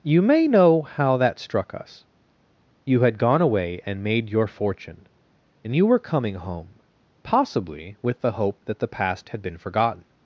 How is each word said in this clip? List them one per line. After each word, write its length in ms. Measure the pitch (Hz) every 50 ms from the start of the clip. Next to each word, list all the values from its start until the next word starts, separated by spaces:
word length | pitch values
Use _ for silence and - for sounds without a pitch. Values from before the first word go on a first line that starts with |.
| _
"You 200 | 147 151 170 185
may 240 | 233 294 320 320
know 340 | 302 247 202 180 170 165 160
how 360 | 147 - - - 143 135 131
that 200 | 127 127 117 -
struck 360 | - - - - 104 95 - -
us. 320 | - - - - - _ _ _ _ _ _ _ _ _ _ _ _ _ _ _ _ _
You 160 | 135 131 120
had 180 | 123 120 113 104
gone 220 | 127 120 131 160
away 400 | 175 143 110 98 90 87 90 - -
and 180 | 101 98 98 101
made 260 | 107 110 117 113 107
your 180 | 104 110 110
fortune, 600 | 107 - - 104 101 95 - - - 80 - - _ _ _ _ _ _ _ _ _ _ _ _
and 120 | 107 123
you 100 | 160 196
were 140 | 220 247 240
coming 360 | - - 165 143 120 107 95
home, 460 | 90 85 95 90 85 85 90 - _ _ _ _ _ _ _ _ _
possibly 760 | _ - - 254 285 - - 120 95 82 73 76 80 92 104 _
with 200 | - 120 120 _
the 100 | - 120
hope 340 | - - 107 98 101 _ _
that 140 | - 107 _
the 80 | 110
past 420 | 107 - - 101 92 92 - - -
had 140 | - 110 98
been 140 | 92 82
forgotten. 480 | 82 _ 98 90 107 113 117 98 87 _ _ _ _ _